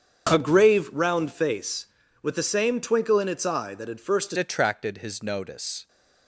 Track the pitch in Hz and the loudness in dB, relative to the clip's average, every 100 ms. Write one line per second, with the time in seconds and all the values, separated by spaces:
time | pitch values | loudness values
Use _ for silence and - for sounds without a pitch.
0 | _ _ - 160 143 175 220 208 - 139 | _ _ 2 2 6 6 8 6 0 -2
1 | 175 175 151 - 156 104 - - - _ | 0 0 -2 -2 -2 -2 -6 -10 -12 _
2 | _ _ 147 156 160 208 226 240 - 226 | _ _ -6 -4 -2 0 0 -2 0 0
3 | 220 208 190 170 180 151 104 98 113 113 | 4 2 2 -4 -4 -4 -6 -10 -10 -10
4 | - 196 - - 175 - 113 - 110 101 | -2 -2 0 -4 -4 0 0 0 -8 -8
5 | 113 95 107 101 92 65 - - - _ | -12 -8 -6 -6 -6 -12 -12 -12 -16 _
6 | _ _ | _ _